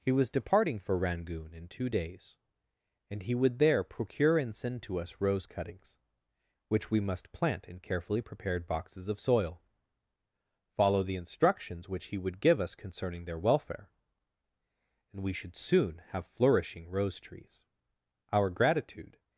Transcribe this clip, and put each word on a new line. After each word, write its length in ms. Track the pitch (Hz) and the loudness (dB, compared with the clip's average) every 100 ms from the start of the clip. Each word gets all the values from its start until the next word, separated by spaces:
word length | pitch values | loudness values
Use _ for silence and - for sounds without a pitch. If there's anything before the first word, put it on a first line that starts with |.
He 100 | - | 2
was 200 | 131 127 | 2 2
departing 480 | 131 - 202 202 110 | -2 2 2 2 -4
for 180 | - 92 | -2 0
Rangoon 560 | 90 85 82 82 80 | 0 -2 -6 -8 -10
in 140 | 82 85 | -14 -16
two 200 | - 127 | -6 -2
days, 500 | 110 82 90 - _ _ _ _ _ _ _ _ | -2 -4 -10 -20 _ _ _ _ _ _ _ _
and 100 | 104 | -8
he 140 | 95 | -2
would 240 | 120 131 123 | 2 2 4
there 240 | 156 127 | 4 4
procure 560 | - - 110 - 147 165 | 0 -6 -8 2 4 4
and 160 | 123 | -2
send 260 | 110 147 123 | -6 -6 -8
to 160 | - 90 | -4 -6
us 220 | 85 - | -6 0
rose 240 | 98 98 | 2 2
cuttings, 540 | - - 87 90 _ _ _ _ _ _ _ _ _ | -4 -8 -8 -10 _ _ _ _ _ _ _ _ _
which 200 | 107 - | 0 2
we 100 | 110 | 2
must 320 | 101 92 - | 2 -2 -6
plant 360 | - 165 98 - | -2 0 0 -8
in 120 | 90 | -16
carefully 400 | - 90 - 107 | -2 -4 0 -2
prepared 460 | - 104 98 90 | -2 -8 -2 -2
boxes 420 | 87 82 - 95 92 | -2 -4 -4 -10 -6
of 120 | 104 | -4
soil, 420 | - 120 85 85 _ _ _ _ _ _ _ _ _ _ _ | 2 2 2 -6 _ _ _ _ _ _ _ _ _ _ _
follow 280 | - 101 101 | 2 4 4
the 140 | 95 92 | 0 -4
instructions 680 | 87 - 175 202 - 85 85 | -8 2 2 2 -8 -12 -6
which 180 | 92 | -8
he 120 | - 101 | -6 -4
would 220 | 92 92 | -4 2
give 200 | 160 160 | 2 4
us 140 | 90 | 0
concerning 520 | - 98 - 92 87 | -6 -14 -8 -6 -6
their 120 | 87 82 | -8 -2
welfare, 540 | 101 147 - - - _ _ _ _ _ _ _ _ _ _ _ _ | 2 2 0 -12 -12 _ _ _ _ _ _ _ _ _ _ _ _
and 100 | 98 | -4
we 120 | 98 | -4
should 260 | 92 90 - | -4 -8 -12
soon 440 | - 185 104 78 - | 2 2 2 -6 -8
have 160 | - | -8
flourishing 640 | - - 127 110 - 87 85 | -8 2 4 4 2 -14 -4
rose 300 | 92 101 - | 0 0 -2
trees. 460 | - - - - _ _ _ _ _ _ _ | -16 -18 -18 -20 _ _ _ _ _ _ _
Our 200 | 104 98 | 0 0
gratitude 680 | 90 123 165 - - 73 _ _ | 2 2 2 -4 -18 -18 _ _